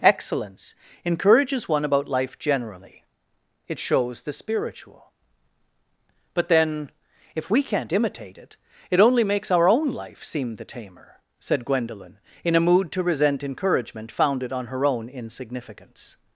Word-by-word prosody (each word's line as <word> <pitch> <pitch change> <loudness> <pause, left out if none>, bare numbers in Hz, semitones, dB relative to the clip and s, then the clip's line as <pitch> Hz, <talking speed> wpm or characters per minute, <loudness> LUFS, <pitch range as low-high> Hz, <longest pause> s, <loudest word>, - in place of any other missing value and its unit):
Excellence 95 -2 +3 0.3
encourages 225 +9 +4
one 150 -1 +1
about 140 -1 +1
life 130 0 -2
generally; 115 - -4 0.6
it - - -5
shows 125 -1 +1
the 150 - -6
spiritual." 220 +8 -4 1.2
"But 175 0 -1
then, 155 -3 +3 0.5
if 160 +4 -6
we 245 +6 +5
can't 205 - -3
imitate 120 - -2
it, - - -20 0.3
it 180 - +2
only 235 +3 +7
makes 205 -2 0
our 175 0 +5
own 275 +7 +3
life - - -10
seem 130 -7 +1
the - - -12
tamer," 100 -7 -10 0.2
said 125 - -1
Gwendolen, 115 -8 -4 0.2
in 170 -1 +2
a - - +7
mood 175 +1 +3
to 185 -2 -1
resent 145 -5 +1
encouragement 125 - -2
founded 130 -3 0
on 130 -1 -4
her 135 +2 +1
own 120 -5 -2
insignificance. 125 -2 -5
145 Hz, 145 wpm, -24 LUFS, 120-180 Hz, 1.2 s, only